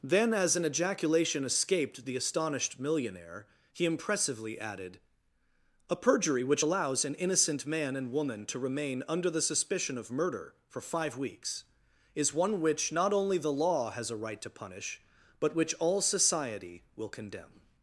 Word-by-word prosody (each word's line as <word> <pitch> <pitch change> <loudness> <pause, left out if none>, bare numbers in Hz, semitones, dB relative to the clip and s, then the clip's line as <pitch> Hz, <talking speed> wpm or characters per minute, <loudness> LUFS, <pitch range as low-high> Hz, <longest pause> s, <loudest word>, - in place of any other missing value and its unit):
Then, 205 +11 +4
as 180 -5 +4
an 175 -2 0
ejaculation 165 -2 +1
escaped 130 +1 +1
the 130 -1 -6
astonished 135 0 -1
millionaire, 110 - -4 0.3
he 175 - -1
impressively 145 - -1
added: 95 -4 -9 0.9
"A - - +2
perjury 175 - +3
which 145 +4 +3
allows 150 -5 +2
an 145 0 -5
innocent 180 -6 +3
man 150 -4 -2
and 130 -2 -6
woman 135 -9 -3
to 125 - -5
remain 135 -1 -3
under 180 +3 0
the 160 -2 -1
suspicion 155 -2 +1
of 115 +1 -11
murder 170 +6 -3
for - - -10
five 160 -6 -4
weeks 135 -2 -6 0.5
is 145 -1 +2
one 185 +4 +1
which 155 -1 +1
not 190 +5 +2
only 195 -2 +2
the 150 -2 -1
law 165 +5 +1
has 120 -1 -6
a 115 - -5
right 110 -1 -8
to - - -10
punish, - - -10 0.4
but 155 +1 0
which 160 0 +2
all 180 +5 +2
society 150 - +2
will 110 -1 -8
condemn. 105 0 -14
150 Hz, 160 wpm, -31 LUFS, 130-175 Hz, 0.9 s, Then